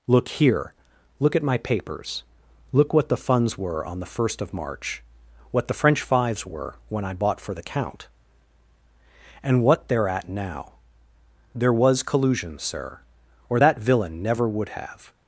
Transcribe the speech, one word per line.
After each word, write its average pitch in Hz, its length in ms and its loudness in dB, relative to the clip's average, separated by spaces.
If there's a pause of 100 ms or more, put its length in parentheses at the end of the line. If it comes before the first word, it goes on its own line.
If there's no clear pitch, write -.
Look 123 220 4
here. 107 440 2 (460)
Look 147 160 2
at 160 80 0
my 135 140 0
papers. - 640 -6 (480)
Look 143 200 4
what 151 180 2
the 123 140 -2
funds 120 320 2
were 85 300 -4
on 90 140 -8
the 87 80 -8
first - 340 -4
of 95 120 -8
March 73 500 -10 (480)
what 123 160 0
the 127 60 -4
French 151 280 2
fives 123 440 0
were 73 320 -10 (100)
when 104 160 -4
I 95 100 -6
bought 101 280 -2
for - 120 -8
the 87 80 -8
count. - 460 -8 (1400)
And 127 180 4
what 127 280 4
they're 113 180 2
at 92 220 -4
now. 95 460 -8 (760)
There 123 200 2
was 127 300 4
collusion, 127 540 0
sir, - 440 -10 (480)
or 120 100 0
that 143 220 6
villain 107 420 0
never 117 260 0
would 104 220 -2
have - 420 -14 (160)